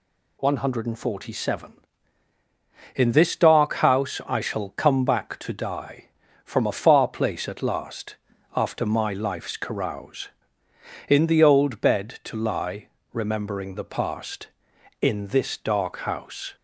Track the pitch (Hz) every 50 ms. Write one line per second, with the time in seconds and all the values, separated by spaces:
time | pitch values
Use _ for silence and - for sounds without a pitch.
0 | _ _ _ _ _ _ _ _ - 139 143 127 135 135 123 120 110 120 110 -
1 | - 123 101 95 - - 104 - - - 110 92 - - - _ _ _ _ _
2 | _ _ _ _ _ _ _ _ _ _ _ _ _ _ _ _ - - _ -
3 | 127 117 113 147 175 - - _ 175 160 160 156 147 - - - - 143 127 135
4 | 139 135 - - - - 131 117 107 - - 110 101 98 _ - - 151 135 131
5 | 131 131 123 107 - _ - _ - - 98 - 117 101 92 80 - - - -
6 | _ _ _ _ _ _ _ _ _ - - 139 113 107 - - - 165 151 139
7 | 131 - - - 143 110 90 - - - 98 - 135 120 98 80 - - - -
8 | - - - _ _ _ _ _ _ _ - - 113 110 - - 117 104 110 113
9 | 107 107 98 98 107 104 92 85 - - - - - - 113 98 92 87 73 65
10 | 64 - - - - - _ _ _ _ _ _ _ _ _ _ _ - - -
11 | - - 147 143 160 160 165 156 156 147 143 139 143 143 - - - 139 117 101
12 | 101 113 - - _ - - 110 110 110 92 82 87 90 92 110 - _ _ _
13 | _ _ - 117 107 104 107 107 104 101 104 98 98 98 92 101 95 _ - -
14 | 107 85 76 - - - - - - _ _ _ _ _ _ _ _ - _ _
15 | - 135 107 104 101 98 120 135 - - - - _ 113 107 104 92 90 - -
16 | - 104 87 78 - - - - - - - _